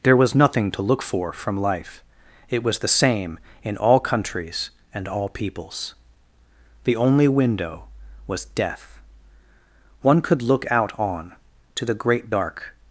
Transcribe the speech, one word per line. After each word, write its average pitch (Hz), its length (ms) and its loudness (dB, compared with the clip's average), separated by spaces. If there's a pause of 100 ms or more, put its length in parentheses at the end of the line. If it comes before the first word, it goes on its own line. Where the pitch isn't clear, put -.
There 131 140 6
was 123 160 4
nothing 135 380 2
to - 100 -8
look 127 200 0
for 90 300 -4
from 98 300 -6
life, 98 420 -4 (460)
it 117 140 -2
was 117 160 -2
the - 80 -4
same 101 500 0 (260)
in 104 140 -6
all 120 220 6
countries 95 720 -4 (220)
and 98 140 -8
all 101 220 -4
peoples. - 640 -10 (920)
The 123 100 2
only 135 320 4
window 107 580 0 (400)
was 95 200 -6
death. - 560 -6 (1000)
One 151 200 4
could 156 200 0
look 127 300 0
out 113 280 0
on 87 360 -6 (400)
to - 100 -6
the 117 80 -2
great 117 400 0
dark 98 480 -4 (140)